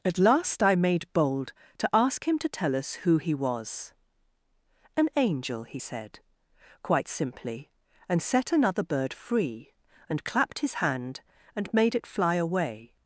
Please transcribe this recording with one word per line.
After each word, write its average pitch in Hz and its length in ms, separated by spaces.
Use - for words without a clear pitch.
At 180 140
last 226 460
I 196 120
made 175 380
bold 135 400
to - 160
ask 240 340
him 320 120
to 302 100
tell 143 260
us 135 200
who 165 220
he 156 180
was. 123 580
"An 311 200
angel," 131 480
he - 160
said, - 440
quite - 260
simply, 120 640
and 175 140
set - 300
another 220 300
bird 135 320
free 135 580
and 226 140
clapped - 360
his - 160
hand 131 460
and - 180
made 220 220
it 247 120
fly 175 280
away. 165 600